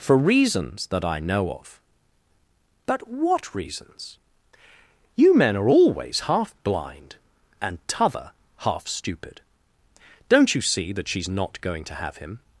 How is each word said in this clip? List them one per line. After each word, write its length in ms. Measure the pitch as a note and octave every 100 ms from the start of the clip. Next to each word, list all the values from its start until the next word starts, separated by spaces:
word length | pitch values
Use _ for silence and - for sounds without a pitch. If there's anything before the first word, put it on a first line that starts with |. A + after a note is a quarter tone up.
"For 160 | - C3+
reasons 680 | D3+ C4 C4 G2 C#2 G2 -
that 180 | F#2
I 140 | E2+ D#2
know 320 | D#2+ G2+ F2+
of." 280 | C2 - - _ _ _ _ _ _ _ _ _ _ -
"But 200 | C4 -
what 460 | B3+ E4 F#4 -
reasons?" 640 | - - - - - - - _ _ _ _ _ - _ _ _
"You 200 | - F4
men 200 | D#4+ B2
are 140 | G2+ G#2+
always 520 | E4 F4 D#2+ B1 -
half 340 | - F#3 A3 _
blind, 540 | G#2 F2+ C#2 C#2 C2+ - _ _ _ _
and 160 | G2+ F2 -
t'other 440 | - A3 - - _ _ _
half 300 | A2+ D#2 -
stupid. 540 | - - E2 - - _ _ _ _ _ _ - _ _
Don't 280 | C4+ C4+
you 60 | C3
see 300 | - - F2
that 160 | G2 E2+
she's 220 | G2 F2
not 320 | F#2+ F#2 -
going 220 | F#2 E2
to 100 | D#2
have 240 | D2+ D#2 -
him?" 240 | D#2 A2+ _ _